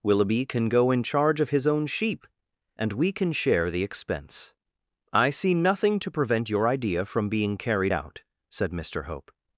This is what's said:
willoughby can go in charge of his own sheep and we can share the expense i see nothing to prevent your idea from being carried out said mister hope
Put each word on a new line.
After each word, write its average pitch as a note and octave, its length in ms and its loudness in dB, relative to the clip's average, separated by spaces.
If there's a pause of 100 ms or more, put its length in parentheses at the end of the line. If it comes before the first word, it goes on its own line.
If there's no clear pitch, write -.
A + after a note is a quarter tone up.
willoughby G#2 440 2
can A2+ 200 0
go B2 220 4
in B2+ 140 2
charge D3+ 360 0
of D3 120 0
his C#3 160 2
own D3+ 180 0
sheep F#3 400 -4 (500)
and A2 180 -2
we D3+ 180 0
can F#3 200 -2
share F#2 380 2
the F2 140 -2
expense - 720 -6 (580)
i A#2 160 4
see F3+ 240 0
nothing F#3+ 460 2
to F#3 100 -6
prevent A#2 400 0
your G#2 180 2
idea A2 380 0
from G#2 240 -2
being G#2 260 0
carried G2 380 0
out D2+ 320 -4 (260)
said F2 240 -2
mister D#2+ 380 -6
hope C#2+ 220 -10 (240)